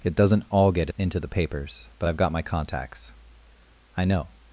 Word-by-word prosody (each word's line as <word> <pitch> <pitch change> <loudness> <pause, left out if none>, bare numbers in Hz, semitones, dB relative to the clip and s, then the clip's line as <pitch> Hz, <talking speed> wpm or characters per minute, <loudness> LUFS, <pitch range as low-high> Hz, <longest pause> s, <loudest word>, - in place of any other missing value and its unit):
It 90 -3 -1
doesn't 105 +2 +5
all 100 -1 +6
get 85 -3 -1
into 95 -3 -1
the - - -8
papers, 70 -4 -4
but 85 - 0
I've 85 -2 0
got 95 -2 +3
my 80 0 -2
contacts. 75 -6 -6 0.8
I 90 - +1
know. 95 -5 +1
85 Hz, 185 wpm, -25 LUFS, 75-95 Hz, 0.8 s, all